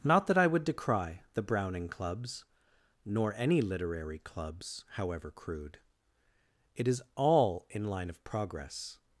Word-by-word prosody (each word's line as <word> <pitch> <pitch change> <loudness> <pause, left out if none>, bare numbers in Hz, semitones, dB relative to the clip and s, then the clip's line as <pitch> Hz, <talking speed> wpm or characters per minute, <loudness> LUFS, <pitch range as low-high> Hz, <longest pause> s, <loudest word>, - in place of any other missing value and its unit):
Not 185 +7 +7
that 195 - +5
I 180 -1 +10
would 170 0 +3
decry 95 - 0
the 115 - 0
Browning 95 -5 -1
Clubs, 115 +9 -6 0.6
nor 105 0 +1
any 145 +8 +5
literary 85 -5 -3
clubs, 80 +1 -9
however 85 -5 -4
crude. 75 -1 -10 1.0
It 120 - -1
is 125 0 +2
all 135 - +5
in 105 0 -5
line 95 -3 -3
of 85 - -14
progress. 90 -10 -6
100 Hz, 135 wpm, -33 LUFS, 85-125 Hz, 1.0 s, I